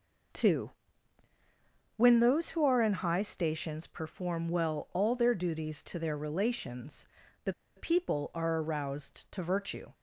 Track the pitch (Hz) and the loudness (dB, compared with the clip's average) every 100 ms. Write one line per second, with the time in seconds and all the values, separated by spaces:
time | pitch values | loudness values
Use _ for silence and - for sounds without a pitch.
0 | _ _ _ - 214 151 110 _ _ _ | _ _ _ 2 2 2 -2 _ _ _
1 | _ _ _ _ _ _ _ _ _ - | _ _ _ _ _ _ _ _ _ 4
2 | 240 240 240 294 - 330 294 247 220 175 | 6 8 6 2 0 0 2 4 2 0
3 | 175 175 208 - 160 156 165 156 - - | 0 0 -2 -2 -2 -2 -6 -8 -10 -10
4 | 160 - 180 170 165 170 165 156 - 180 | -10 -6 -4 -2 0 0 0 -2 -4 0
5 | 214 247 240 208 175 156 156 254 - 165 | 0 2 2 2 -2 -2 -4 -6 -8 -4
6 | 160 151 151 160 226 240 127 123 147 - | -2 -2 -2 0 0 -2 -6 -8 -10 -12
7 | - - - _ - - _ _ - 349 | -14 -20 -20 _ -6 -6 _ _ 0 0
8 | - 147 147 170 165 160 156 151 139 143 | 2 -2 -2 -2 0 0 0 -2 -2 -6
9 | - - - - 165 196 196 113 - - | -8 -14 -10 -6 0 0 -2 -10 -10 -16